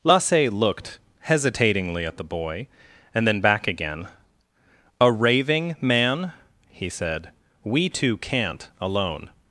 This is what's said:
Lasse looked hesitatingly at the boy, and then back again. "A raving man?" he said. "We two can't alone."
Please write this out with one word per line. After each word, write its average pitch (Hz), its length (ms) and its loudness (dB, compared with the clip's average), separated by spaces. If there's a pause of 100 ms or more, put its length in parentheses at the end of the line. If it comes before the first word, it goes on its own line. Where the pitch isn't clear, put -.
Lasse 165 480 4
looked 104 480 -2 (220)
hesitatingly 104 840 0
at 80 120 -8
the - 60 -12
boy, 82 440 -8 (460)
and 113 140 2
then 104 140 2
back 104 260 4
again. 80 400 -6 (920)
"A 123 120 6
raving 135 680 0
man?" 127 520 0 (360)
he 92 200 -10
said. 80 420 -6 (320)
"We 151 260 -2
two 120 280 -2
can't - 520 -6 (100)
alone." 92 520 -4 (180)